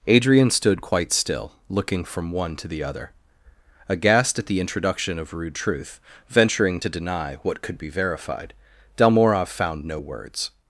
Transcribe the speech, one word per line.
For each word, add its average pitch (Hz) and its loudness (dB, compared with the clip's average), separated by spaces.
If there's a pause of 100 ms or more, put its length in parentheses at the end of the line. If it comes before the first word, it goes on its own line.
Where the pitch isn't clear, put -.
Adrian 127 6
stood 101 2
quite - -2
still, - -4 (180)
looking 95 -2
from 85 -6
one 87 -4
to - -16
the 78 -6
other. 69 -8 (760)
Aghast 104 2
at 110 -8
the 95 -2
introduction 92 -4
of 80 -10
rude 82 -8
truth, - -4 (280)
venturing 107 4
to 87 -4
deny 82 -6
what - -4
could 80 -8
be 78 -10
verified, 85 -6 (420)
Dalmorov 110 6
found 80 -4
no 78 -6
words. 65 -10 (200)